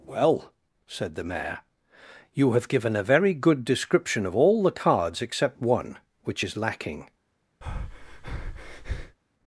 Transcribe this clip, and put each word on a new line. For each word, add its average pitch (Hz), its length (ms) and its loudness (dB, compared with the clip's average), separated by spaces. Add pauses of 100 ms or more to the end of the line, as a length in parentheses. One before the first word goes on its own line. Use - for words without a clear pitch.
"Well," - 480 -2 (340)
said 85 280 -10
the 90 80 -8
mayor, 82 360 -8 (720)
"you 135 200 2
have 120 140 2
given 117 280 0
a 104 80 0
very 165 300 4
good 143 300 2
description 123 640 0
of 90 100 -4
all 196 280 4
the 175 80 4
cards 95 500 2
except - 400 -2
one, 117 380 0 (240)
which - 200 -4
is 92 140 -6
lacking." 104 540 -6 (2250)